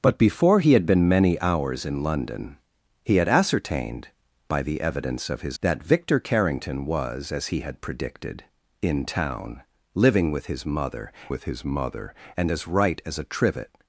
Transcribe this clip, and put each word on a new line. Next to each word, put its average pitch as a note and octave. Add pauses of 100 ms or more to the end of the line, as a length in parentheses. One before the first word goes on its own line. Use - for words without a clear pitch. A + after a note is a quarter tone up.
But G2+
before E3+
he D3
had G2
been F2
many F#2
hours C#2+
in C#2+
London, C2 (460)
he G2+
had F2
ascertained, E2 (400)
by C#2+
the D2
evidence C2
of C2
his C#2
that F2
Victor C#3
Carrington C#2+
was, C#2
as C#2+
he D#2+
had C#2
predicted, - (380)
in D2
town, A#1+ (320)
living G2
with C#2+
his C2
mother C#2 (140)
with C2+
his C2
mother, B1+ (220)
and F2
"as E2
right F2+
as D#2
a D2+
trivet." - (180)